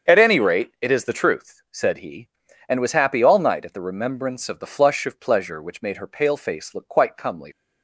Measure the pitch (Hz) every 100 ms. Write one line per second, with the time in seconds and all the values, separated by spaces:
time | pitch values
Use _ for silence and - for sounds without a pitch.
0 | - 180 226 175 98 90 117 _ 127 131
1 | - - 170 87 - _ _ - 104 85
2 | 85 76 120 _ _ _ - 127 123 160
3 | 135 127 123 202 143 82 - 98 90 95
4 | 120 127 131 127 - - - - 143 -
5 | 135 _ - 107 85 80 80 - 104 95
6 | 98 - 147 147 - 80 - 98 _ -
7 | 127 - 131 87 73 _ _ _